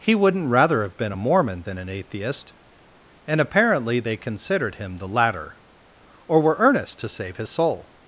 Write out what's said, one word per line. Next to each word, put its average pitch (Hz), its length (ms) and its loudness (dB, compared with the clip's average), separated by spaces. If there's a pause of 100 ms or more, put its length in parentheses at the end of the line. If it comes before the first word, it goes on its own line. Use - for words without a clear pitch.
He 220 120 4
wouldn't 190 320 2
rather 131 340 4
have 101 160 -6
been 107 140 -4
a 98 80 -6
Mormon 110 480 0
than 92 160 -8
an 92 100 -8
atheist, 98 640 -8 (720)
and 156 140 0
apparently 143 580 2
they 113 200 -2
considered 117 560 -4
him 92 240 -10
the 95 100 -10
latter, 101 480 0 (720)
or 160 140 6
were 151 160 2
earnest 214 420 2
to 113 80 -6
save 92 300 -8
his 113 100 -6
soul. 135 460 -2 (160)